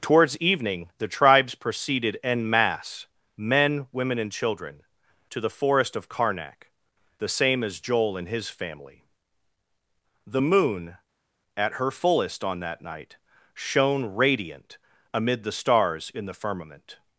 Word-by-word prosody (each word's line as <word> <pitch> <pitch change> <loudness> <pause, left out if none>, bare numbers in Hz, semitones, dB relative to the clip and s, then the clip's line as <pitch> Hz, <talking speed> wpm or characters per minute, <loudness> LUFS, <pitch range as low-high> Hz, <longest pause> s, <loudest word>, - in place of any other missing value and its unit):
Towards 155 -1 +6
evening 110 - 0
the 110 - -4
tribes 135 -1 +7
proceeded 125 -6 -2
en 120 -3 -1
masse 115 0 +1 0.3
men, 140 +6 +2
women 125 -1 -2
and 110 -2 -4
children - - -5 0.5
to - - -7
the - - -2
forest 140 -2 +1
of - - -7
Karnak, - - -4 0.5
the - - -4
same 130 -2 +3
as 95 -6 -5
Joel 110 -2 0
and 90 -1 -9
his 115 -2 -5
family. 75 -4 -12 1.2
The 130 - -2
moon, 105 - +2 0.6
at 105 +1 -1
her 130 +1 -1
fullest 175 +4 0
on 95 -2 -3
that 85 -1 -8
night, - - -13 0.4
shone 135 -6 0
radiant 110 - 0 0.3
amid 115 +1 -1
the 105 0 -5
stars - - +1
in - - -8
the 95 - -9
firmament. 90 -9 -10
115 Hz, 135 wpm, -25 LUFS, 100-135 Hz, 1.2 s, tribes